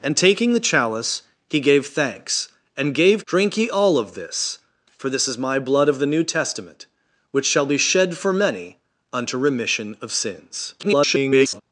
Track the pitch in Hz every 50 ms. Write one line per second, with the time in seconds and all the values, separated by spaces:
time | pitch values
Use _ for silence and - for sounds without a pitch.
0 | - 143 151 - 180 185 202 - 233 240 240 226 226 - 170 147 123 113 110 113
1 | 113 - - - _ _ _ _ _ _ - 151 127 143 143 143 131 - - 160
2 | 147 127 101 - - - - - - - _ _ _ _ _ - 139 147 131 139
3 | 165 190 214 208 - - - 180 202 202 - 214 226 226 208 196 202 196 160 135
4 | - - - 98 85 78 - - - - - - _ _ _ _ _ _ _ _
5 | - 135 131 127 - 139 117 113 131 131 135 135 - 131 135 139 143 147 139 131
6 | 143 143 151 160 165 160 - 160 139 - - - 95 85 78 _ - _ _ _
7 | _ _ _ _ _ _ - 135 135 - - 156 143 139 143 139 - - - 185
8 | 185 185 170 - - 196 185 190 202 180 113 92 87 90 90 _ _ _ _ _
9 | _ _ - 123 120 117 - 127 135 147 135 117 113 113 - - 107 104 107 _
10 | - 113 - - - 110 92 78 76 _ - - - - - _ - 202 202 143
11 | 143 - - 139 139 135 135 135 135 - - - _ _